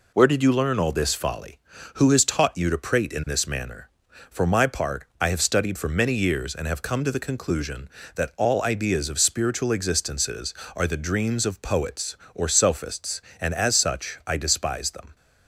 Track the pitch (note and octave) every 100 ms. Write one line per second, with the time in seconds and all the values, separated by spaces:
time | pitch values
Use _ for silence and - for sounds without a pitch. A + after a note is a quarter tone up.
0 | _ - C3 C#3 C3 B2+ C3+ A#2+ E2 D2+
1 | D2+ - C#2 A#1 - - _ - - -
2 | C3+ C#3 - - D3+ - B2 E2 - B2
3 | G#2 D2+ D#2 C2+ - C#2 B1 A1+ - _
4 | _ - - - F2+ G#2 C3 - D2 C#2
5 | - _ E2+ F2 - G#2 G2+ G2 D2+ D#2+
6 | A#2+ A#2+ F#2+ D2 B1 - D#2+ E2+ - B2
7 | C#3+ C3 - C3 - E2 D2 C2 C2+ -
8 | - - D#2+ - A2 B2+ A#2 G#2+ G#2+ E2+
9 | D2+ C#2+ - - A#2 B2 B2 A2 F#2 D#2+
10 | - D2 - A#1 B1+ - - - E2+ D#2
11 | D#2 G#2 A2 A#2 A2+ F#2+ - F#2 C#2+ -
12 | - - - - E2+ - G2 D2+ - -
13 | - - - - E2+ E2 A2+ - - C2
14 | - - - D#2+ F2 - D#2 C2 - -
15 | - - _ _